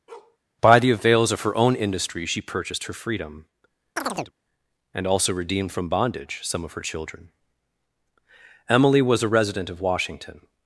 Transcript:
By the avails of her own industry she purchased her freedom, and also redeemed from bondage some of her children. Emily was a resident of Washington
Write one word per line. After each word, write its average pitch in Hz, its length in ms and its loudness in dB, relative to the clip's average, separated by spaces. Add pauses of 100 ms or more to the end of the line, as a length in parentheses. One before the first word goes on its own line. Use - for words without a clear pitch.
(600)
By 117 160 10
the 123 120 4
avails 113 420 4
of 98 100 -4
her 104 140 -2
own 123 180 4
industry 95 520 -4
she 98 160 -6
purchased - 420 -8
her 110 100 -10
freedom, 78 520 -8 (1500)
and 92 140 -6
also 95 260 0
redeemed 92 400 -4
from 90 160 -6
bondage 92 540 -4
some 87 200 -6
of 78 100 -12
her - 100 -10
children. 82 480 -12 (1400)
Emily 139 320 6
was 123 220 2
a 110 60 -2
resident 101 420 0
of 87 100 -12
Washington 90 680 -4 (180)